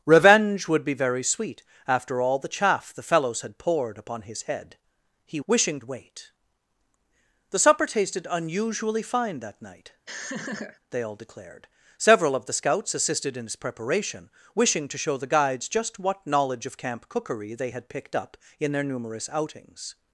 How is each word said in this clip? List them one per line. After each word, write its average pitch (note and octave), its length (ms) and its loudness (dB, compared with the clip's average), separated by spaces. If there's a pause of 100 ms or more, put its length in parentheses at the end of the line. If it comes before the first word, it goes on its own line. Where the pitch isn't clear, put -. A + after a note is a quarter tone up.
Revenge G3+ 600 8
would D#3 160 2
be C#3 120 -2
very B2+ 260 0
sweet, D3+ 420 -4 (240)
after B2+ 320 0
all C3 200 2
the - 80 -8
chaff - 460 0
the - 100 -14
fellows C3+ 380 2
had G#2 180 -14
poured B2 400 -2
upon A#2 240 -10
his G#2+ 200 -12
head. A#2+ 340 -8 (480)
He D#3 200 -8
wishing F#3 380 0
wait. - 480 -14 (1160)
The F#3+ 100 -2
supper D4+ 260 6
tasted F#3 440 -2
unusually G#3 720 -2
fine G#3+ 380 -4
that G#2+ 220 -14
night, F#2 300 -20 (1000)
they B2 120 -4
all G#2+ 140 -6
declared. - 520 -18 (300)
Several F3+ 360 6
of B2 120 -2
the C3 60 -8
scouts D#3 420 -2
assisted C#3+ 440 -4
in A#2 80 -10
its G#2 100 -10
preparation, A#2+ 760 -6 (240)
wishing F3+ 340 2
to C#3 100 -10
show C#3+ 180 -2
the C3 120 -8
guides C3+ 400 2
just - 300 -4
what F#3+ 280 -2
knowledge C#3 400 2
of B2+ 100 -10
camp B2 320 -6
cookery A2 460 -6
they B2+ 160 -4
had B2 220 -10
picked - 260 -8
up G2 200 -4 (220)
in D3 140 -2
their C#3+ 100 -2
numerous A#2 460 -6
outings. D3+ 680 -8 (200)